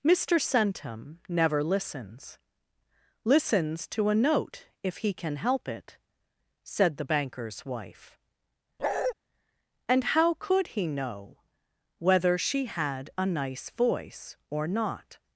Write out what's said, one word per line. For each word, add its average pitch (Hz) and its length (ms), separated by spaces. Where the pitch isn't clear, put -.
Mister 339 340
Centum 156 800
never 160 340
listens 139 760
listens 190 640
to 208 240
a 208 60
note 233 520
if 185 160
he 208 160
can 151 220
help 233 340
it," 110 300
said 170 340
the 147 80
banker's 131 640
wife, 113 500
"and 254 140
how 330 320
could - 440
he 185 60
know 127 560
whether 180 400
she 269 300
had 143 500
a 190 80
nice 139 440
voice - 680
or 151 180
not?" 190 520